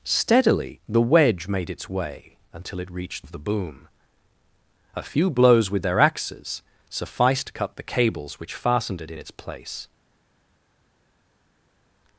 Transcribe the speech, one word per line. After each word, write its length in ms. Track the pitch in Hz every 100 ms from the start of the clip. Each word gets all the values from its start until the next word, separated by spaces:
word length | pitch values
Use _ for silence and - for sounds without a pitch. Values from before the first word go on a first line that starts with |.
Steadily 760 | - - - 247 240 90 67 - -
the 120 | 110
wedge 460 | 120 160 139 90 87
made 220 | 98 87
its 180 | 87 -
way 500 | 95 80 67 - _ _
until 260 | 87 90 90
it 120 | 87
reached 340 | 90 87 -
of 120 | 80
the 60 | 80
boom. 500 | 82 104 87 69 - _ _ _ _ _ _ _ _ _ _
A 80 | -
few 260 | - 143 185
blows 400 | 123 123 120 98
with 140 | 98
their 160 | 90 95
axes 640 | 151 - - - - - _ _ _
sufficed 580 | - 87 - 127 131 -
to 60 |
cut 220 | - 101
the 80 | -
cables 560 | - - 120 82 73 -
which 160 | 82
fastened 460 | - 123 123 - 90
it 100 | 80
in 80 | 80
its 140 | -
place. 560 | - - 69 - - - _ _ _ _ _ _ _ _ _ _ _ _ _ _ _ _ _ _ _ _ _ _